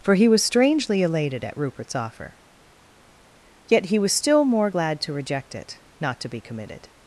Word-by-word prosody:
For 200 - +3
he 220 +5 +5
was 220 -2 +5
strangely 250 -6 +2
elated 150 -7 -2
at - - -9
Rupert's 140 -2 -8
offer. 115 -4 -9 1.3
Yet 225 -3 +3
he 215 +3 0
was 200 -2 +1
still 295 +6 +4
more 220 -6 +1
glad 160 -6 -3
to 155 - -3
reject 140 -1 -7
it, - - -14 0.2
not - - -5
to - - -8
be 115 - -11
committed. 110 0 -15
180 Hz, 180 wpm, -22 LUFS, 140-225 Hz, 1.3 s, he